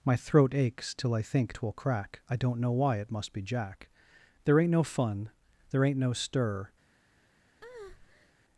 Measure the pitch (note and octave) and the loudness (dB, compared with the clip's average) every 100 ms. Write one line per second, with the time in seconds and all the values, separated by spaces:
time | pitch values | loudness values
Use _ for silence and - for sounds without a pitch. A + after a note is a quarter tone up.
0 | C3+ B2 - D3+ C3 C#3+ B2+ - - - | 2 0 4 6 6 4 0 -2 -12 -6
1 | B2 A2+ G#2+ C#3 A#2 - A2 - C#3 A2+ | -2 -2 0 0 -2 -4 -8 -4 -2 -2
2 | G2 - _ A#2 B2+ A#2 B2 A#2+ C#3 G#2+ | -6 -16 _ -2 0 0 0 2 0 0
3 | G#2 A2 - G#2+ F#2+ B2 G2+ - - _ | -4 -8 -6 -10 -4 -4 -4 -10 -20 _
4 | _ - _ _ - D3 E3+ E3+ D3 - | _ -20 _ _ 4 4 6 2 0 0
5 | A#2 G2+ G#2+ _ _ _ - C3+ C#3 C3+ | -2 -2 -8 _ _ _ -4 2 2 2
6 | B2+ A#2+ - C3+ A#2 G2 F#2+ _ _ _ | 0 -2 -2 -2 -2 -4 -10 _ _ _
7 | _ _ _ _ _ _ A#4 B4 G4 - | _ _ _ _ _ _ -20 -16 -16 -18
8 | - _ _ _ _ | -20 _ _ _ _